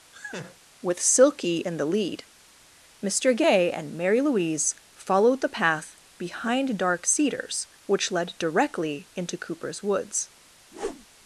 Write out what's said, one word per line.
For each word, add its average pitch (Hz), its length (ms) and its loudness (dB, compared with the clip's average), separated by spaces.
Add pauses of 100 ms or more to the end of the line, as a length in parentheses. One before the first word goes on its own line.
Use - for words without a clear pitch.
(800)
With 180 160 -2
Silky 247 600 4
in 170 180 -4
the 151 80 -2
lead, 180 400 -2 (760)
Mister 240 320 2
Gay 220 360 4
and 151 220 -8
Mary 185 300 2
Louise 175 520 0 (200)
followed 226 480 2
the 285 80 0
path 160 480 -2 (180)
behind 233 640 -4
Dark 180 280 0
Cedars - 640 0 (220)
which 196 240 0
led 175 260 -2
directly 165 760 -2
into 180 200 -6
Cooper's - 460 -10
woods. - 480 -4 (960)